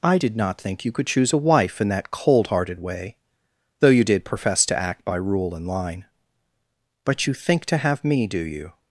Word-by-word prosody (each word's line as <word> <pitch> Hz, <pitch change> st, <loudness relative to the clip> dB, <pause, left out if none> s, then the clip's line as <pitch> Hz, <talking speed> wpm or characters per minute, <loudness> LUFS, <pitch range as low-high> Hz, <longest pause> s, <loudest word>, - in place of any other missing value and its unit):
I 180 Hz, +2 st, +5 dB
did 125 Hz, -11 st, 0 dB
not 100 Hz, -4 st, -3 dB
think 95 Hz, +1 st, -8 dB
you 120 Hz, -, -2 dB
could 140 Hz, +5 st, -4 dB
choose 130 Hz, 0 st, +2 dB
a -, -, +5 dB
wife 155 Hz, -5 st, +3 dB
in 105 Hz, -, +1 dB
that 100 Hz, 0 st, -4 dB
cold 135 Hz, -9 st, +3 dB
hearted 90 Hz, -1 st, -3 dB
way, 90 Hz, +4 st, -9 dB, 0.6 s
though 145 Hz, -, +7 dB
you 125 Hz, -3 st, +7 dB
did 100 Hz, -5 st, +1 dB
profess -, -, +2 dB
to -, -, 0 dB
act -, -, -5 dB
by -, -, -4 dB
rule 95 Hz, -1 st, -3 dB
and 85 Hz, +1 st, -10 dB
line; 90 Hz, 0 st, -6 dB, 1.0 s
but 140 Hz, 0 st, 0 dB
you 140 Hz, -, 0 dB
think 170 Hz, +5 st, -1 dB
to 165 Hz, -, +1 dB
have 145 Hz, -1 st, -1 dB
me, 140 Hz, -7 st, +1 dB
do 95 Hz, -, -4 dB
you? 75 Hz, -2 st, -9 dB
105 Hz, 215 wpm, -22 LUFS, 90-140 Hz, 1.0 s, though